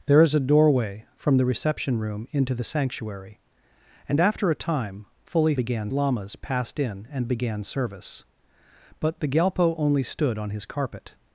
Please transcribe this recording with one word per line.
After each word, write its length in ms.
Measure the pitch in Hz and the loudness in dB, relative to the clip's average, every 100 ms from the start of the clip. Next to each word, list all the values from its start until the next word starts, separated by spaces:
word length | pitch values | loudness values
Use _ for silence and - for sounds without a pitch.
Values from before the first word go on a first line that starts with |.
| - | 6
There 140 | 147 | 6
is 120 | 160 | 8
a 60 | 147 | 4
doorway 640 | 131 151 156 131 107 104 - | 4 4 6 2 -2 -8 -16
from 220 | _ - 135 | _ 2 4
the 80 | |
reception 540 | 127 123 156 151 - 117 | 4 0 -2 -2 -2 -2
room 280 | 110 104 113 | -2 -6 -4
into 240 | 143 131 | -2 -2
the 80 | 123 | -2
sanctuary, 760 | 120 156 135 - 110 98 98 - _ _ _ _ _ _ - | -2 -2 -2 -4 -8 -8 -12 -20 _ _ _ _ _ _ -2
and 100 | 147 | 2
after 300 | 185 - 185 | 2 2 0
a 60 | |
time 500 | 156 - 151 107 95 101 _ | 0 -2 -2 -2 -8 -16 _
fully 300 | _ 170 156 | _ 2 2
began 360 | 135 117 117 107 | 2 0 -2 -2
lamas 460 | 135 143 120 95 | 0 0 0 -4
passed 440 | - - 127 123 - | -12 -4 -4 -4 -4
in 280 | 127 98 110 | -4 -4 -8
and 160 | 143 120 | -6 -4
began 360 | 120 120 107 | -2 -2 -4
service, 600 | 101 139 120 95 - - _ _ _ _ _ _ - - | -6 -4 -4 -6 -14 -16 _ _ _ _ _ _ -20 -4
but 220 | 156 - | -4 -2
the 80 | 147 | 0
Gyalpo 460 | 143 180 - 170 160 | 2 2 2 0 2
only 260 | 147 143 | 2 2
stood 360 | 127 - 147 107 | -2 -2 -2 0
on 120 | 107 | -4
his 140 | 104 | -6
carpet. 500 | - - 135 98 - _ _ | -6 -6 -6 -8 -16 _ _